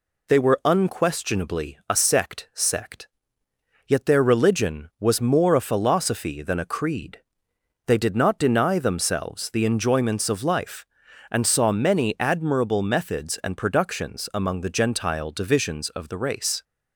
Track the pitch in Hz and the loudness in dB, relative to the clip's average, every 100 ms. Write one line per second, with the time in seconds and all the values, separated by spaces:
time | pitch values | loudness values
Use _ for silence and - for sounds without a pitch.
0 | _ _ _ 139 127 131 - 185 185 - | _ _ _ 4 4 2 2 2 0 0
1 | 170 - - 101 82 82 73 - - - | -2 -2 -4 -4 -2 -4 -6 -12 -4 -2
2 | - 135 90 - - - - - - - | 2 2 0 -12 -16 -4 -4 -4 -8 -20
3 | - _ _ _ _ _ _ _ _ 135 | -20 _ _ _ _ _ _ _ _ 0
4 | - 143 123 117 170 190 95 76 78 _ | 4 4 6 6 4 4 -2 -4 -14 _
5 | 107 113 120 143 180 147 - 104 110 175 | 0 2 2 4 4 2 2 0 2 0
6 | - 113 82 71 73 87 85 - 156 127 | 0 -4 -6 -6 -4 -4 -4 -4 -4 -6
7 | 71 - _ _ _ _ _ _ - 117 | -10 -18 _ _ _ _ _ _ 0 2
8 | 117 101 165 220 139 113 147 190 127 92 | 2 2 2 2 2 4 2 2 0 -2
9 | - 82 - - - 113 110 113 113 131 | -2 -2 -6 -10 -6 -2 0 2 2 2
10 | 117 107 - 101 143 170 - - - _ | 2 -2 -2 -2 -2 -4 -6 -16 -20 _
11 | _ - - 117 113 - 113 104 151 202 | _ -20 -6 -2 0 2 2 2 2 2
12 | 113 - 123 170 160 135 113 104 98 139 | 0 -2 -2 -2 0 0 0 0 0 -2
13 | - 80 76 - 101 90 104 143 175 - | -2 -8 -6 -8 -6 -4 0 0 -2 -6
14 | 76 71 - 104 95 92 87 85 117 117 | -8 -8 -8 -4 -2 -2 -4 -2 0 0
15 | 87 80 78 78 95 139 - 76 76 - | -4 -4 -6 -6 0 0 0 -8 -8 -10
16 | 80 92 135 - - - _ _ _ | -10 -8 -6 -4 -6 -6 _ _ _